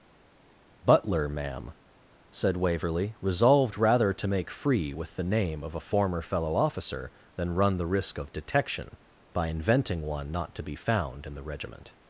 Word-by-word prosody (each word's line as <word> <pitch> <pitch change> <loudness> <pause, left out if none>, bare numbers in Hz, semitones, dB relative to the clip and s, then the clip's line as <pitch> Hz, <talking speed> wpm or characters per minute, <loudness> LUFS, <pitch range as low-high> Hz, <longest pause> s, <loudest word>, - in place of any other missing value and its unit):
'Butler, 75 -2 +5
ma'am,' 70 -3 -6 0.6
said 95 -2 +1
Waverley, 90 +3 -1
resolved 120 +6 +5
rather 110 -2 +5
to 100 - -3
make 95 -3 -1
free 110 - 0
with 80 +3 -9
the 90 - -3
name 90 -6 -1
of 80 +1 -8
a - - -3
former 95 -2 0
fellow 80 0 -2
officer - - -1 0.2
than 85 0 -3
run 100 0 +3
the 85 - -2
risk 95 +3 0
of - - -7
detection - - -2 0.4
by 85 -2 0
inventing 85 - +1
one 75 -1 -5
not 85 +1 -5
to - - -7
be 75 - -8
found 80 - -2
in 75 -1 -10
the 70 - -11
regiment. - - -10
90 Hz, 165 wpm, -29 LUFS, 80-100 Hz, 0.6 s, Butler